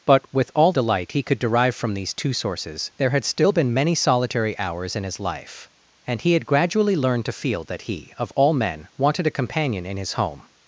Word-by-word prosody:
But, 135 -2 +7
with 130 -2 0
all 155 +4 +7
delight 110 - 0
he 145 - 0
could 140 -1 0
derive 120 +2 +2
from 110 -4 -3
these 95 -3 -4
two 140 - -2
sources, - - -4
there 130 -2 +2
had 140 -2 +1
still 200 - +3
been 160 -11 +1
many 145 +7 +2
solitary 125 -7 +1
hours 90 0 -4
in 105 -3 -4
his 95 -1 -6
life, - - -8 0.4
and 120 -2 -3
he 175 - +3
had 165 - +2
gradually 180 +7 +3
learned 125 -5 +1
to - - -3
feel - - -3
that - - -8
he - - -8
of - - -5
all 140 +3 +5
men 95 - -2
wanted 150 +5 +1
a - - +4
companion 125 - -2
in 95 0 -7
his 95 -2 -4
home. - - -4
125 Hz, 220 wpm, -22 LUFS, 110-145 Hz, 0.4 s, But